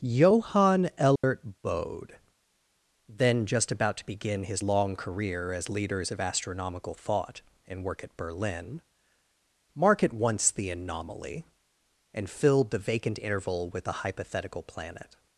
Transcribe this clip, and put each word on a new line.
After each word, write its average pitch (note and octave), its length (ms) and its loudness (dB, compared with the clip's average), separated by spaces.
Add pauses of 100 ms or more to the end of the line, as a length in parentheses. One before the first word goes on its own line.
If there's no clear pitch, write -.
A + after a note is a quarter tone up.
Johann F#3+ 920 6
Elert C3+ 640 2
Bode, - 540 -6 (920)
then A#2+ 380 2
just A2+ 260 0
about G#2+ 260 0
to - 80 -14
begin G2+ 400 -4
his G2 180 -4
long G2+ 340 2
career F2+ 560 -4
as F2 180 -6
leaders G2+ 400 -2
of G2+ 120 -6
astronomical F2+ 760 -6
thought - 460 -4 (260)
and F#2 160 -8
work F2+ 220 -6
at - 100 -20
Berlin, F2+ 680 -6 (920)
mark G3 260 4
at D3 120 2
once A2+ 380 2
the F#2+ 200 -4
anomaly, E2+ 760 -8 (680)
and G2+ 160 -4
filled C3+ 420 4
the A2+ 80 -2
vacant A2+ 400 -2
interval F#2 520 -2
with F#2 180 -4
a - 100 -4
hypothetical F2+ 640 -6
planet. - 540 -14 (200)